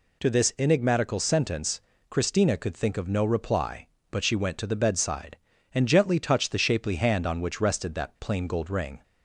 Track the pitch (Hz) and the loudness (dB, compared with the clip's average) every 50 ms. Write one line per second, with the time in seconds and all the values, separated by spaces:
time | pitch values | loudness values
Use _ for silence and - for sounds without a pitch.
0 | _ _ _ _ - 135 113 123 117 - - - 131 147 160 139 120 123 120 117 | _ _ _ _ -2 2 2 4 2 2 0 0 2 2 4 4 4 2 2 2
1 | 110 - 113 95 - - 160 160 127 - 87 76 78 - - - _ _ _ _ | 0 -2 -2 -4 0 0 0 0 0 0 -4 -4 -4 -6 -8 -8 _ _ _ _
2 | _ _ - 143 127 - - 190 202 160 104 - - 101 82 - - 110 - 104 | _ _ -2 -2 -2 2 2 4 4 4 2 0 -2 -6 -4 -2 -2 -2 -2 -2
3 | 87 90 98 104 107 107 117 110 - - 117 90 67 55 - - - _ _ _ | -4 -2 0 0 2 2 0 -2 0 0 0 0 0 -4 -8 -12 -18 _ _ _
4 | _ _ - 104 - - 117 101 101 92 87 - - 98 110 107 117 110 98 90 | _ _ -6 -2 0 0 0 0 0 -2 -4 -4 -4 -4 -2 0 2 0 2 0
5 | - - 78 69 78 78 - _ _ _ _ _ _ _ - 131 131 113 135 185 | -2 -4 -4 -8 -10 -16 -20 _ _ _ _ _ _ _ 0 0 2 6 4 4
6 | 202 190 180 160 - - 139 120 - - - - - - 120 110 - 107 95 80 | 4 4 0 -2 2 2 2 2 2 -2 -2 -2 0 0 0 0 0 -2 -2 2
7 | 117 120 107 92 85 87 82 85 87 87 - - 107 104 95 - - - 80 87 | 2 2 2 2 0 -2 -2 -2 -4 -4 -2 0 0 0 0 0 -6 -6 -4 -6
8 | 73 - _ _ - - 107 92 90 85 90 85 80 85 98 95 80 69 65 - | -8 -8 _ _ -6 -4 -4 -4 -2 -2 -2 -4 -4 -2 -4 -4 -4 -6 -10 -14
9 | _ _ _ _ | _ _ _ _